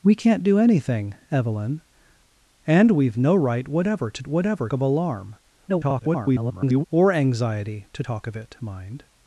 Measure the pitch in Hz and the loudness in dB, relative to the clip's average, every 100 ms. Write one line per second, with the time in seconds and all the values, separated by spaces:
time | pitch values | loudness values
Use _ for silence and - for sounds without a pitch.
0 | 196 208 226 196 185 196 233 190 - 113 | 4 4 2 2 2 4 4 4 0 -4
1 | 101 - _ 139 117 107 107 156 _ _ | -4 -12 _ -2 -2 -4 -4 -8 _ _
2 | _ _ _ _ _ _ - 165 226 165 | _ _ _ _ _ _ 2 4 6 4
3 | 131 110 135 190 131 120 135 156 185 214 | 2 2 2 2 2 -2 -2 -2 -2 -4
4 | 113 - 131 156 196 214 113 131 135 143 | -6 -8 -4 -2 -2 -2 -4 -2 0 0
5 | 175 107 101 110 _ _ - 185 143 127 | -2 -6 -12 -18 _ _ -4 -2 0 -2
6 | 151 165 113 127 117 - 135 131 165 160 | -2 -2 0 0 -2 -2 0 0 2 2
7 | 190 170 135 117 117 107 104 107 - - | 4 4 0 0 -2 -2 -6 -10 -14 -10
8 | 135 110 - 110 110 - 110 95 92 139 | -8 -6 -8 -12 -16 -14 -12 -12 -14 -16
9 | - _ | -18 _